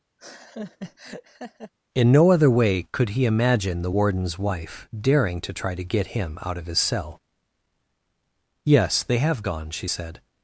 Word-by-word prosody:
In 120 -2 +4
no 160 +7 +8
other 155 -6 +6
way 105 -7 +2
could 105 +7 -2
he 125 +4 0
imagine 110 -6 +1
the 90 0 -4
Warden's 95 -3 -1
wife 95 -5 -6
daring 110 -6 +1
to - - -8
try 95 - -5
to 90 0 -8
get 95 +4 -4
him 90 -8 -5
out 90 0 -6
of 85 - -13
his 85 0 0
cell. - - -2 1.4
"Yes, 135 - +4
they 120 - -1
have 145 -3 -1
gone," 80 -5 -7
she 80 - -7
said. 85 -2 -6
100 Hz, 150 wpm, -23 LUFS, 90-125 Hz, 1.4 s, no